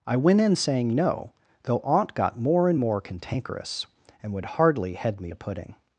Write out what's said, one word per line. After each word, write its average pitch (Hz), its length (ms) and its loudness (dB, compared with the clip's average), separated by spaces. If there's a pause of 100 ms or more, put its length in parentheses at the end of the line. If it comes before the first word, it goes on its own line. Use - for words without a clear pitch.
I 127 120 0
went 185 240 6
in 208 140 4
saying 123 400 0
no, - 380 -2 (300)
though 120 200 0
aunt 175 300 0
got 101 260 -2
more 175 300 2
and 165 100 2
more 113 240 0
cantankerous, - 840 -8 (380)
and 104 100 -6
would 95 120 -4
hardly 135 480 2
head 104 260 -2
me 87 120 -8
to 85 80 -8
pudding. - 400 -10 (240)